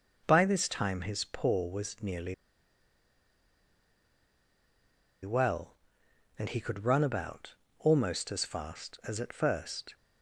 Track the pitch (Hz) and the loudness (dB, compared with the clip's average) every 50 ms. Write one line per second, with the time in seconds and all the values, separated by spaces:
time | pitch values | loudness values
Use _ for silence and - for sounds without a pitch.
0 | _ _ _ _ _ - 156 170 190 190 202 180 - - - - 107 98 95 90 | _ _ _ _ _ 6 8 8 8 6 2 0 0 -2 -2 -2 0 0 0 -2
1 | 85 98 101 - - - - - - 131 107 92 87 87 90 101 104 - - - | -4 -4 -4 -4 -6 -8 -6 0 2 2 2 2 0 -2 -4 -4 -6 -6 -8 -6
2 | 107 101 90 85 85 90 95 _ _ _ _ _ _ _ _ _ _ _ _ _ | -6 -4 -4 -4 -6 -6 -8 _ _ _ _ _ _ _ _ _ _ _ _ _
3 | _ _ _ _ _ _ _ _ _ _ _ _ _ _ _ _ _ _ _ _ | _ _ _ _ _ _ _ _ _ _ _ _ _ _ _ _ _ _ _ _
4 | _ _ _ _ _ _ _ _ _ _ _ _ _ _ _ _ _ _ _ _ | _ _ _ _ _ _ _ _ _ _ _ _ _ _ _ _ _ _ _ _
5 | _ _ _ _ 95 101 110 127 131 117 87 80 85 - _ _ _ _ _ _ | _ _ _ _ -6 -2 2 2 4 4 2 0 -6 -10 _ _ _ _ _ _
6 | _ _ _ _ _ _ _ - 110 101 - 117 - - 104 101 101 120 131 143 | _ _ _ _ _ _ _ -6 -6 -4 -4 -4 -4 -4 -6 -2 0 2 2 4
7 | 151 135 117 95 82 80 78 - - - - _ _ _ _ _ - 156 160 143 | 2 2 0 -2 -4 -6 -10 -12 -18 -20 -20 _ _ _ _ _ 4 6 6 6
8 | 110 92 82 - - - 101 92 - - - 85 78 78 80 - - - - - | 4 2 0 -4 -6 -6 -4 -4 -4 -4 -4 -6 -6 -8 -10 -12 -14 -16 -16 -12
9 | - - 107 101 117 - - - 160 147 101 76 - - - - - - - _ | -8 -6 -6 -6 -6 -8 -4 -2 0 0 0 0 -4 -8 -10 -12 -12 -14 -20 _
10 | _ _ _ _ | _ _ _ _